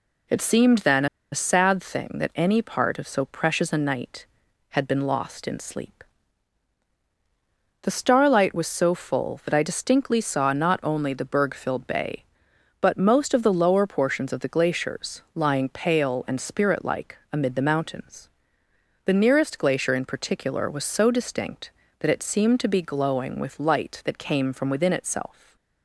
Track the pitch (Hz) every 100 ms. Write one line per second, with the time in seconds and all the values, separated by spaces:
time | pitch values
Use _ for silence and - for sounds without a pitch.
0 | _ _ _ - - 226 247 233 151 135
1 | 143 _ _ 147 - 185 185 190 - 135
2 | - - - - 175 220 - - 123 -
3 | 147 - 135 - 160 - 170 156 143 127
4 | - - - _ _ _ _ - 139 139
5 | 139 131 - - - - - - - _
6 | - _ _ _ _ _ _ _ _ _
7 | _ _ _ _ _ _ _ _ - -
8 | - 254 285 233 190 - 160 - 175 180
9 | - 127 - 120 - 151 156 - - 269
10 | - 233 - 147 135 139 170 185 151 156
11 | 143 131 - 143 139 - - 127 131 -
12 | - - _ _ _ _ _ _ 190 -
13 | 190 262 285 262 220 180 175 190 202 -
14 | 135 - 135 127 131 160 170 165 - -
15 | - - _ 165 151 139 131 - 175 160
16 | 139 127 - 127 - - 202 - - -
17 | - - _ 151 131 127 139 156 160 -
18 | - - - _ _ _ _ _ _ _
19 | - 190 220 285 311 - 147 135 - 131
20 | 131 - - 190 135 135 - 147 - -
21 | 220 247 - - 101 - - _ _ _
22 | 156 - - 208 220 247 220 190 165 143
23 | 139 131 131 135 139 - 151 139 90 -
24 | - - - 147 131 131 135 139 180 165
25 | - - - _ _ _ _ _